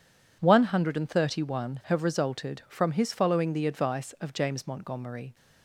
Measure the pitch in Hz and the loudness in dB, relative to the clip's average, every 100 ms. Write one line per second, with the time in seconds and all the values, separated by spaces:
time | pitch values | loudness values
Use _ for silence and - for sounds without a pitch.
0 | _ _ _ _ 165 220 233 190 160 151 | _ _ _ _ 6 6 6 2 0 -2
1 | 156 180 147 - 143 131 120 135 - 170 | 0 0 0 -2 -4 -4 -6 -10 -2 0
2 | 165 160 135 131 139 139 - - 170 151 | 2 0 -2 -2 -8 -10 -14 -2 0 2
3 | 233 - 180 175 165 156 151 143 131 131 | -2 2 2 4 2 0 -2 0 -2 -2
4 | - - 156 - 139 135 - 127 - 127 | -8 -10 -10 -2 -2 -2 -8 -10 -8 -8
5 | 123 120 131 - _ _ | -8 -10 -12 -18 _ _